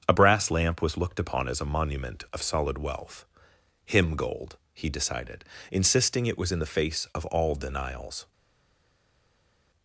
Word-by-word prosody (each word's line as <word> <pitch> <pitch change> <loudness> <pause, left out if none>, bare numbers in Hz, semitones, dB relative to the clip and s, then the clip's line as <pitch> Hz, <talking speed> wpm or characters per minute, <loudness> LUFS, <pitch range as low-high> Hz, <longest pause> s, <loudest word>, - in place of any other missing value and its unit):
A - - +10
brass 100 +1 +7
lamp 85 0 0
was 80 -1 0
looked 90 +2 -4
upon 65 +1 -2
as 60 - -2
a 80 - -4
monument 70 -4 -4
of - - -7
solid 70 - -1
wealth, 75 -1 -8 0.6
"Him 85 -6 +4
gold," - - -6 0.2
he - - -5
decided, - - -4 0.3
insisting 120 +6 +5
it 115 - -1
was 95 +1 -1
in 85 - -2
the 80 - -4
face 80 0 -1
of - - -6
all 80 -3 0
denials. 65 -2 -7
80 Hz, 150 wpm, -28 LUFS, 70-90 Hz, 0.6 s, A